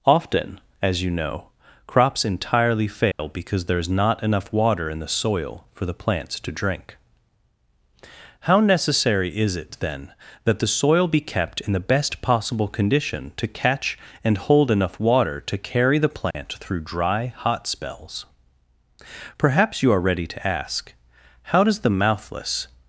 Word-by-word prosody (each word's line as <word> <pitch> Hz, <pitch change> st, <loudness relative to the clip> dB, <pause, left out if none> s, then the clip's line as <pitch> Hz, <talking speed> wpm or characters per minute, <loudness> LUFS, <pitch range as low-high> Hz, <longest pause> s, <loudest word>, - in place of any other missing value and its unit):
Often, -, -, +3 dB, 0.2 s
as 95 Hz, -2 st, +1 dB
you 90 Hz, -, -1 dB
know, 80 Hz, -4 st, -5 dB, 0.4 s
crops 125 Hz, 0 st, +3 dB
entirely 110 Hz, +2 st, +1 dB
fail 105 Hz, -7 st, -1 dB
because 90 Hz, +4 st, -5 dB
there 90 Hz, 0 st, 0 dB
is 85 Hz, 0 st, -3 dB
not 105 Hz, +5 st, +1 dB
enough 100 Hz, -2 st, -1 dB
water 110 Hz, -7 st, +1 dB
in 80 Hz, 0 st, -7 dB
the 80 Hz, -, -9 dB
soil -, -, -2 dB
for -, -, -6 dB
the -, -, -4 dB
plants -, -, -3 dB
to -, -, -8 dB
drink. -, -, -5 dB, 1.5 s
How 185 Hz, +4 st, +6 dB
necessary 145 Hz, -, +3 dB
is 105 Hz, -1 st, -1 dB
it, 85 Hz, -, -10 dB
then, 70 Hz, -2 st, -7 dB, 0.3 s
that 115 Hz, -, +3 dB
the 115 Hz, -, -1 dB
soil 145 Hz, -, +4 dB
be 155 Hz, -3 st, +2 dB
kept 95 Hz, -, -3 dB
in 100 Hz, -, -3 dB
the 95 Hz, -, +1 dB
best 130 Hz, +10 st, 0 dB
possible 115 Hz, -3 st, +1 dB
condition 105 Hz, +8 st, -1 dB
to -, -, -2 dB
catch -, -, -1 dB, 0.2 s
and 110 Hz, -3 st, +2 dB
hold 145 Hz, +3 st, +4 dB
enough 95 Hz, -4 st, 0 dB
water 115 Hz, -, +3 dB
to 100 Hz, -, -5 dB
carry 125 Hz, +7 st, +2 dB
the 155 Hz, 0 st, +3 dB
plant -, -, -6 dB
through 90 Hz, -4 st, -6 dB
dry, 85 Hz, +9 st, -2 dB
hot 120 Hz, -, -3 dB
spells! -, -, -7 dB, 1.1 s
Perhaps 155 Hz, +8 st, +3 dB
you 130 Hz, -3 st, +6 dB
are 95 Hz, -, +3 dB
ready 90 Hz, -2 st, 0 dB
to -, -, -6 dB
ask, -, -, -4 dB, 0.5 s
"How 185 Hz, +4 st, +4 dB
does 215 Hz, -1 st, +2 dB
the 125 Hz, -, +2 dB
mouthless 105 Hz, +2 st, -1 dB
110 Hz, 155 wpm, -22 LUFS, 90-130 Hz, 1.5 s, How